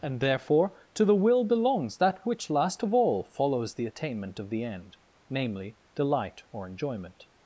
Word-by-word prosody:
And 135 -5 -5
therefore 150 +8 +3 0.2
to 215 - +4
the 205 0 +7
will 235 +5 +5
belongs 240 +3 +1
that 185 +1 +2
which 235 -6 -3
last 155 +8 +1
of 230 -3 -1
all 245 -1 +4
follows 130 -6 -2
the 120 - -3
attainment 110 - -7
of 100 -2 -9
the 115 +1 -3
end, 105 -7 -10 0.3
namely 110 -6 -5 0.2
delight 140 -8 -1
or 100 -4 -10
enjoyment. 95 - -8
135 Hz, 170 wpm, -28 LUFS, -, 0.3 s, the